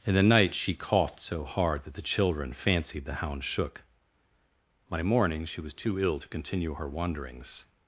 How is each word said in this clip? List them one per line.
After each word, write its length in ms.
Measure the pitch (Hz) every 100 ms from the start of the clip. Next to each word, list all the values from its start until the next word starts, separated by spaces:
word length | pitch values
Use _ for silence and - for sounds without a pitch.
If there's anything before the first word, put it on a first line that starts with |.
In 100 | -
the 80 | 95
night 300 | 101 113 92
she 200 | - -
coughed 460 | 87 - 101 80 -
so 240 | - 82
hard 400 | 73 - 87 73
that 100 | 73
the 80 | -
children 520 | - - 95 78 65
fancied 520 | - - 87 78 78
the 100 | 69
hound 280 | 78 80 71
shook. 400 | - - 82 - _ _ _ _ _ _ _ _ _ _ _
By 140 | 82
morning 420 | 87 120 92 80
she 160 | 80 -
was 120 | 78
too 260 | - 117 95
ill 200 | 95 76
to 120 | -
continue 460 | 87 - 95 82
her 120 | 73 71
wanderings. 760 | 73 87 73 65 60 - - - _